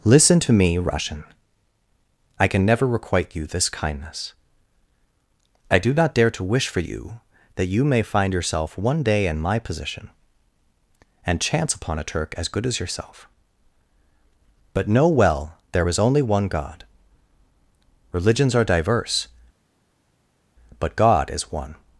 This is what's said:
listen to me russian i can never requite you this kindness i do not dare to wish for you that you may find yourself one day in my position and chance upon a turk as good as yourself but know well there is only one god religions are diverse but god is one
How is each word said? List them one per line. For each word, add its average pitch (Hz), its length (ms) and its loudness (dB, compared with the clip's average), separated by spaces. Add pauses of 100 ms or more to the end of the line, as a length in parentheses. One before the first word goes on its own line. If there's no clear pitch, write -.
listen 151 360 6
to 127 140 2
me 90 260 4
russian 78 440 -6 (1160)
i 98 80 4
can 98 180 2
never 117 220 2
requite 101 480 -2
you 80 100 -6
this 90 240 -4
kindness 76 640 -8 (1400)
i 95 80 4
do 113 160 2
not 160 220 0
dare 117 160 4
to - 120 -10
wish 113 260 -2
for - 100 -4
you 78 420 -10 (340)
that 95 120 -2
you 104 180 0
may 131 160 2
find 98 320 0
yourself 80 460 -4
one 135 240 -2
day 104 240 2
in 78 120 -2
my 92 200 -2
position - 500 -10 (1120)
and 87 160 -2
chance - 360 -2
upon 78 240 -6
a 76 40 -8
turk - 320 -6
as 85 120 -6
good 104 180 -6
as 127 140 -4
yourself - 500 -12 (1400)
but - 140 -2
know 123 200 4
well 87 500 2 (140)
there 87 160 2
is 85 120 -2
only 131 240 2
one 101 260 0
god - 380 -8 (1300)
religions 117 420 2
are 117 80 4
diverse 92 640 -2 (1500)
but 78 160 -4
god 104 340 4
is - 220 -8
one 76 240 -10 (240)